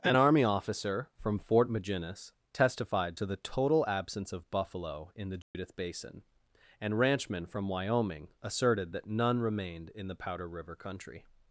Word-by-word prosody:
An 130 - +7
army 140 0 +8
officer 105 +5 -1
from 105 -1 -1
Fort 115 +4 +5
Maginnis 95 -4 -5 0.2
testified 85 -2 +2
to 105 - -3
the 100 0 -4
total 145 +8 +3
absence 95 +1 -3
of 90 -2 -9
buffalo 90 -4 -4
in 100 -3 -7
the 95 - -5
Judith 90 0 -11
Basin, 90 -3 -8 0.6
and 105 +1 -1
ranchmen 130 -10 +2
from 100 +2 -5
Wyoming 95 -3 -1
asserted 100 -9 +1
that - - -7
none 120 +3 +2
remained 95 -8 -3
in 100 -3 -9
the 95 - -7
Powder 90 +1 -7
River 85 -1 -11
country. 95 +1 -12
100 Hz, 155 wpm, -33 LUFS, 90-115 Hz, 0.6 s, army